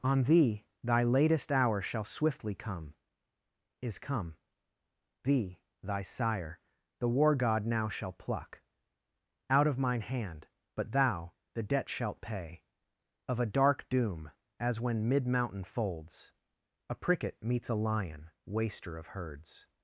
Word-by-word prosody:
On 135 0 +4
thee 125 -8 +5 0.2
Thy 120 0 +4
latest 145 +6 +4
hour 125 -6 +4
shall 105 +3 -2
swiftly 135 -3 0
come 85 -8 -8 0.9
is 120 -5 -4
come! 100 - -4 0.9
Thee 110 -10 +1 0.2
thy 100 0 -2
sire 95 -5 -2 0.4
the 120 - +1
War 150 +5 +5
god 110 -5 +2
now 115 -1 +1
shall 95 -3 -4
pluck 90 - -7 0.9
Out 140 +3 +6
of 145 -4 +1
mine 125 -3 +1
hand, 105 -10 -5 0.3
but 110 - -3
thou 115 -12 +2 0.2
the 115 - -2
debt 135 +6 0
shalt 120 -4 -3
pay 85 -7 -7 0.7
Of 125 -1 -1
a 120 - +3
dark 135 +5 +3
doom, 100 -12 0 0.3
as 120 -1 0
when 115 -2 0
mid 135 0 +3
mountain 120 -6 0
folds 90 -8 -5 0.6
A - - -3
pricket 180 -1 0
meets 120 +2 -1
a 120 - +1
lion, 100 -8 -2 0.2
waster 105 -5 -3
of 80 0 -11
herds. 80 -5 -10
115 Hz, 140 wpm, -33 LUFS, 95-130 Hz, 0.9 s, Out